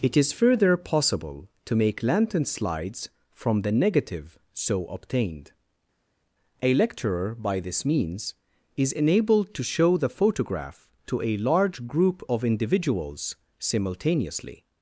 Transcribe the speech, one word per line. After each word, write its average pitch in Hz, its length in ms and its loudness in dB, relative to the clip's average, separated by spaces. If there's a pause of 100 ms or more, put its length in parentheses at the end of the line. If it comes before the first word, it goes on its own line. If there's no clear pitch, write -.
It 131 160 2
is 143 160 2
further 214 440 4
possible 85 680 0 (180)
to 117 100 -2
make 107 260 2
lantern 170 440 2
slides 87 640 -6 (220)
from 107 300 0
the 104 100 -2
negative 117 680 0 (120)
so 95 360 -4
obtained. 90 640 -6 (1120)
A 131 120 2
lecturer 110 640 0
by 101 260 -4
this 87 240 -6
means 110 480 0 (420)
is 135 160 0
enabled 208 600 2
to 127 100 -6
show 175 320 2
the 151 140 0
photograph 92 800 -2 (180)
to - 140 -2
a 110 160 0
large 156 500 0
group 180 400 2
of 120 160 -2
individuals 113 920 -2 (240)
simultaneously. 98 1040 -2 (160)